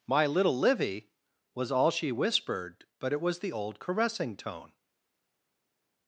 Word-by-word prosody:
"My 155 - +4
little 160 -1 +3
Livy" 105 - +1 0.4
was 130 0 -4
all 130 +5 +5
she 155 -4 -1
whispered, 105 - -1
but 130 +2 -3
it 145 - -1
was 175 0 0
the 190 +1 -5
old 105 -1 -6
caressing 210 - -1
tone. - - -10
145 Hz, 140 wpm, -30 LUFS, 110-180 Hz, 0.4 s, all